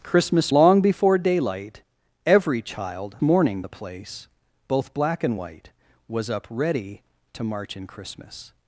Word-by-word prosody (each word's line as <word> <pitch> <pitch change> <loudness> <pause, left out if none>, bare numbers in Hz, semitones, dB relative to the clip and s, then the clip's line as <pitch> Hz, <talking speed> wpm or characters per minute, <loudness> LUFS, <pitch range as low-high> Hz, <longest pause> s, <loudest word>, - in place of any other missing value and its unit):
Christmas 170 -4 +2
long 175 +7 +7
before 195 -1 +3
daylight, 105 - -3 0.4
every 165 - +4
child 100 -1 -10
morning 150 - +2
the 95 - -11
place, 95 -8 -14 0.4
both 135 0 -3
black 150 +4 -2
and 115 - -1
white, 85 -5 -13 0.4
was 115 0 -5
up 105 -3 -6
ready 120 -6 -4 0.3
to - - -11
"march 105 -2 -7
in 95 -1 -13
Christmas." - - -15
115 Hz, 140 wpm, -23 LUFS, 100-165 Hz, 0.4 s, long